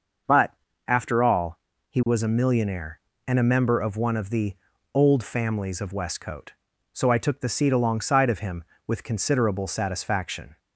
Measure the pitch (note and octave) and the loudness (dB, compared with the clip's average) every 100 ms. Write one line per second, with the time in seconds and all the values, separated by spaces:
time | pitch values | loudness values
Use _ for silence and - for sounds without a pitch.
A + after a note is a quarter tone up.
0 | _ _ - C#3 A2+ _ _ _ - B2 | _ _ 4 4 4 _ _ _ 0 0
1 | - A#2 A#2+ F#2+ E2+ - _ _ _ B2+ | 2 2 4 2 -2 -8 _ _ _ -2
2 | A#2 A#2 A2 A2+ B2+ A#2+ G#2 F2+ D#2 - | 0 0 2 2 2 2 0 -4 -8 -14
3 | _ _ - B2+ A#2+ B2+ B2 A#2 G#2 G2+ | _ _ -2 2 4 4 2 2 0 -2
4 | A#2 A2 G2 A2+ G#2 - _ _ _ C#3 | -2 -2 -2 -2 -2 -6 _ _ _ 2
5 | C#3+ C#3 - B2 A2+ A2 F#2+ F2 G2 G2 | 4 4 0 -4 -2 -2 -4 -4 -6 -4
6 | E2+ - - D2 - _ _ _ _ - | -6 -8 -10 -12 -14 _ _ _ _ -2
7 | C3 A#2 - C3+ A#2+ - C#3+ B2+ A#2+ A2 | 0 2 0 -4 -6 0 2 2 2 -2
8 | - C3+ C3 G#2+ G2+ F2 - _ - A2+ | 0 2 2 0 -4 -8 -12 _ -6 -6
9 | - A2 - C3+ A2+ G2 F#2+ - G2 F2+ | -2 -4 0 2 2 0 -4 -4 -4 -4
10 | - G2+ F2+ - B1+ D#2 _ | -2 -4 -4 -10 -12 -20 _